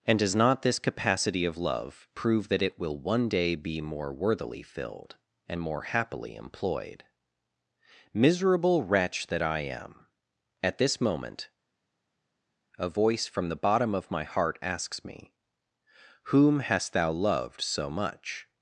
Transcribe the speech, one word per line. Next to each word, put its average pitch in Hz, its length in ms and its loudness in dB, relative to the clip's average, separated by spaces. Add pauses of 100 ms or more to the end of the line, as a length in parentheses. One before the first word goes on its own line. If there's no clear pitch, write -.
And 113 100 4
does 101 180 2
not 123 280 4
this - 160 2
capacity 92 640 0
of 82 140 -4
love 69 560 -4
prove 110 340 0
that 95 140 2
it 92 160 -2
will 78 180 -4
one 110 320 0
day 87 260 2
be 80 260 -6
more 76 300 -6
worthily 73 520 -2
filled, 52 520 -10 (320)
and 85 140 -4
more 78 220 -4
happily 60 520 -4
employed. 62 680 -6 (1080)
'Miserable 175 680 4
wretch 92 440 0
that 85 160 -2
I 80 160 0
am! 69 480 -10 (560)
At 92 160 0
this 139 200 2
moment, 69 500 -2 (1300)
a 90 100 -2
voice 110 380 0
from 90 220 -2
the 82 80 -2
bottom 107 380 2
of 92 160 -4
my 78 140 -2
heart 82 380 -2
asks - 420 -8
me - 280 -16 (920)
'Whom 147 360 6
hast - 340 0
thou 82 160 4
loved 80 500 0
so - 300 -4
much? - 560 -6 (140)